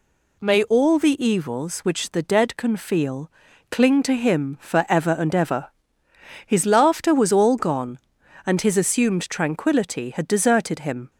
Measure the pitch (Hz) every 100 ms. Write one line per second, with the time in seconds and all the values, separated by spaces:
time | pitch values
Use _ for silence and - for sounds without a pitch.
0 | _ _ _ _ 202 202 214 233 285 320
1 | 311 277 240 208 147 120 165 - 185 165
2 | - 175 156 202 233 - 240 214 - 180
3 | 139 131 156 _ _ _ _ - 254 277
4 | 262 254 240 165 139 147 - 165 - 170
5 | 165 165 165 180 165 123 - _ _ _
6 | _ _ - - - 202 208 214 302 320
7 | - 285 202 202 214 247 180 135 123 123
8 | _ _ _ - - 185 214 190 - -
9 | 233 185 - - 156 156 311 285 202 -
10 | 123 - 165 208 247 233 - - 143 123
11 | 131